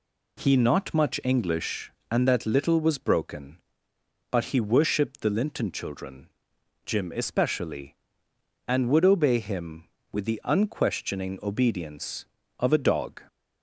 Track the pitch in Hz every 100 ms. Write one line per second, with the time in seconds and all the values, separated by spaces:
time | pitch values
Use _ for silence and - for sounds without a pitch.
0 | _ _ _ - 139 131 117 170 - 156
1 | 147 - 127 131 92 82 - - - _
2 | _ 120 127 127 113 127 165 165 156 147
3 | - 87 76 78 69 80 _ _ _ _
4 | _ _ _ 120 - 131 104 123 156 -
5 | 147 - 107 104 147 - 107 - 85 73
6 | - 67 76 _ _ _ _ _ - 110
7 | 90 76 - - 151 - 82 73 69 _
8 | _ _ _ _ _ _ - 131 120 151
9 | 180 190 147 120 98 95 82 80 - _
10 | _ 104 101 110 - 160 208 - 110 -
11 | - 95 95 95 104 107 127 95 78 76
12 | - - - _ _ - 127 151 123 78
13 | 58 - - _ _ _